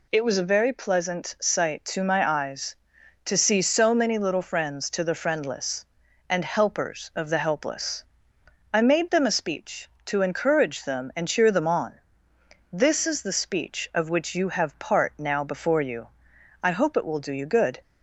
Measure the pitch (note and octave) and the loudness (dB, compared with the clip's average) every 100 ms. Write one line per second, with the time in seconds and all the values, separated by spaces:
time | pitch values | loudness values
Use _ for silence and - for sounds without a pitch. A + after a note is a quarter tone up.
0 | _ A3 A#3 F#3+ F3+ G3+ B3 B3+ - F3+ | _ 0 2 0 2 2 2 -2 0 0
1 | F3 F3 - - - - E3 D3+ - G3 | 0 -6 -10 -6 -2 0 0 -2 -6 -4
2 | F#3+ F#3+ E3+ D3+ C#3 C3+ - - _ _ | 0 2 2 0 -4 -8 -12 -12 _ _
3 | - _ - E3+ - G3+ F3+ - A3 A#3 | -20 _ -2 0 2 2 2 2 4 4
4 | A#3 A3 G3 F#3 F3+ F3 D3+ C#3 - - | 0 0 0 -2 -2 -2 -2 -6 -6 -4
5 | E3 D#3 E3+ D#3+ C#3 - - - _ _ | -2 -2 -2 -4 -6 -8 -8 -8 _ _
6 | _ _ _ F3+ E3 - G#3 G#3 C3+ - | _ _ _ -2 0 2 2 2 -6 -8
7 | - - D3+ D#3+ D#3 D3 - - - - | -10 -8 -2 -2 0 -2 -6 -6 -8 -8
8 | _ _ _ _ _ _ _ G#3+ A#3+ D#4 | _ _ _ _ _ _ _ 2 6 4
9 | F4 E4+ B3+ - - D3 - - - _ | 4 2 4 0 -2 -8 -10 -16 -16 _
10 | - G3+ F#3+ F3 C4 D4+ G3 C#3 - C3 | -4 0 0 2 2 4 2 -2 -6 -4
11 | C3 - E3+ - A3 F#3 D#3+ E3+ A#2+ - | -4 -6 -2 4 4 6 2 0 0 -10
12 | _ _ _ _ _ - _ F3 C#4 D4+ | _ _ _ _ _ -20 _ 2 2 4
13 | D#4+ D4 G3 - - F#3 C3+ - - E3+ | -2 -4 -4 -4 -2 -4 -4 -8 -4 -2
14 | D#3+ E3+ - F3 F#3+ F3+ D#3 _ - F#3+ | 0 -2 -2 -4 -2 0 -2 _ 0 2
15 | - - D3 C#3+ C#3+ C#3+ E3+ D#3+ C3+ A#2 | 2 -2 -4 -2 -4 -4 0 2 0 -6
16 | A2+ _ _ _ - _ F3+ F3 D4+ A3+ | -12 _ _ _ -20 _ -2 0 0 0
17 | - D3+ C#3+ C3+ C#3+ A3+ D3 B2+ _ _ | -2 -6 -4 -6 0 2 2 -2 _ _